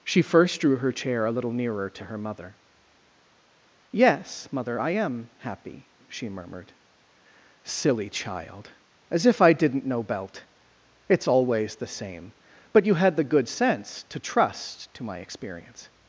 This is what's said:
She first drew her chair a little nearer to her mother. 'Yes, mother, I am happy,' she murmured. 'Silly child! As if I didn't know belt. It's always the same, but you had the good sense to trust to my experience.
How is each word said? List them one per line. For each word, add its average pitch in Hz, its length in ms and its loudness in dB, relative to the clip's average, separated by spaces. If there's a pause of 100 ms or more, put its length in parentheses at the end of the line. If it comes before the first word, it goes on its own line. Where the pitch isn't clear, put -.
She - 180 2
first 175 400 4
drew 139 160 4
her 127 140 0
chair 120 340 -2
a 117 60 0
little 117 220 -2
nearer 113 360 -2
to - 160 -14
her 107 120 -10
mother. 104 380 -10 (1400)
'Yes, - 600 2
mother, 120 300 -4
I 147 120 -2
am 135 380 -4 (100)
happy,' - 480 -12 (200)
she - 220 -10
murmured. 90 440 -14 (880)
'Silly 113 460 -2
child! 92 640 -10 (380)
As 165 160 0
if 240 160 6
I 165 120 10
didn't 139 320 2
know 123 180 -2
belt. 98 400 -8 (640)
It's - 180 4
always 123 480 2
the - 120 -10
same, 92 460 -14 (400)
but 208 120 8
you 208 100 4
had 180 200 4
the 160 80 2
good 135 240 4
sense 214 640 -2
to - 100 -10
trust - 760 -2
to - 80 -10
my 117 160 -6
experience. 95 680 -14 (200)